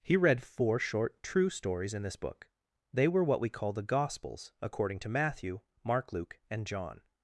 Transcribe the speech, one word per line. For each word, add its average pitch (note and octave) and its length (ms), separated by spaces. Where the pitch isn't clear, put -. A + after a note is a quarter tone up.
He F3 160
read D3+ 240
four A#2 380
short - 420
true F#3 280
stories F#2+ 440
in G2+ 100
this G2 120
book: - 340
they C3 140
were F3+ 160
what C#3 180
we A#2 80
call G#2 240
the G#2+ 80
Gospels - 800
according G2 380
to A2 100
Matthew, B2 500
Mark, A#2+ 280
Luke E2+ 280
and G#2+ 160
John. F#2+ 360